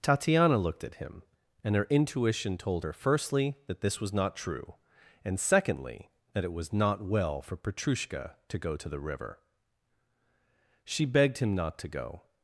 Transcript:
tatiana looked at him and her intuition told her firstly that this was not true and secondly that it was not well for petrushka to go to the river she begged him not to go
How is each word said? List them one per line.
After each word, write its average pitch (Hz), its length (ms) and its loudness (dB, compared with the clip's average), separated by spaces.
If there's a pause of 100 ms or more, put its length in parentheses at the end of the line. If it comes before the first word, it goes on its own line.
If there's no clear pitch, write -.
tatiana 156 560 4
looked 87 260 0
at - 120 -10
him - 280 -12 (400)
and 104 120 2
her 104 140 2
intuition 120 680 2
told 87 280 -2
her 80 120 -6
firstly 139 640 0 (100)
that 92 140 -6
this - 180 0
was 101 140 -4
not 98 220 0
true - 400 -8 (500)
and 95 140 -2
secondly 67 720 0 (220)
that 92 120 -2
it 87 80 -4
was 85 200 -6
not 104 280 2
well 90 400 0
for - 160 -10
petrushka - 800 -6 (140)
to - 100 -6
go 78 180 -4
to - 140 -8
the 73 100 -4
river 69 400 -8 (1400)
she - 220 -2
begged 139 320 4
him 104 180 2
not 82 240 -2
to - 80 -10
go 65 360 -10 (200)